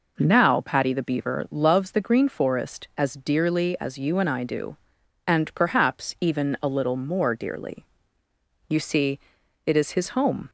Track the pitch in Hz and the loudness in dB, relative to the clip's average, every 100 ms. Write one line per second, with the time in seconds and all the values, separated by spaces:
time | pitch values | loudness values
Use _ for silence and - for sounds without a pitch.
0 | _ - 151 233 175 127 - 139 135 131 | _ -2 4 6 6 2 0 0 0 -2
1 | 127 123 127 135 - 151 156 185 190 214 | -2 -4 -2 -6 -6 0 4 4 2 -4
2 | 196 240 277 - 135 127 143 - - - | 2 2 2 0 0 0 -4 -12 -14 -4
3 | 139 139 - 151 170 175 175 175 135 131 | -2 -2 -2 0 2 0 -2 -4 -8 -6
4 | 139 185 180 127 123 117 - - _ _ | -2 0 0 -2 -4 -6 -8 -12 _ _
5 | _ _ - 165 156 - 175 247 139 - | _ _ 0 2 0 0 2 4 2 0
6 | - - 170 151 143 135 143 135 127 127 | -14 -4 -2 0 -2 -2 -2 -2 -2 -4
7 | 135 185 135 113 92 - - - _ _ | -4 -2 0 0 -4 -6 -10 -14 _ _
8 | _ _ _ _ _ _ _ 156 - 151 | _ _ _ _ _ _ _ -2 0 0
9 | 139 139 _ _ _ _ - 151 147 - | 0 -2 _ _ _ _ 2 2 2 -2
10 | 180 254 269 131 - | -2 0 0 -2 -8